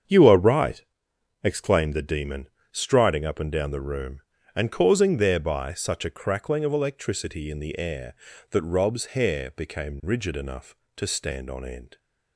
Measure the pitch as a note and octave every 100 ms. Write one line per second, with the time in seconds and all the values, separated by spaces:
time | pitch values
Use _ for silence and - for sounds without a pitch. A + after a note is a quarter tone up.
0 | _ G3 C3+ G2 G2+ C#3+ C2+ - _ _
1 | _ _ _ _ G#2 - - F2+ D#2 D2+
2 | C#2+ D2+ C#2+ C#2 C#2 _ _ - - C3
3 | A2 D#2 D#2 D2 D#2 D#2 D2 C#2 C#2 C#2
4 | C2+ C2+ _ _ _ - A2+ - F3+ G3
5 | G3 C#3 G2+ F2 D#2 C#2 C2+ E2+ - F2
6 | E2+ - - G2 - D3+ D3 D3 C#3+ -
7 | - G2+ D#2 D#2+ D2+ D2+ D2+ - E2+ C#2+
8 | B1 - - - _ G#2 E2 F2+ G2+ A#2
9 | - C3 A#2 D2 C2 - D#2 - D2 C#2+
10 | D#2+ A#2+ F#2+ C#2+ C#2 B1+ - _ _ -
11 | G2+ - D#2+ C2+ C2 C2 B1+ B1+ B1 -
12 | _ _ _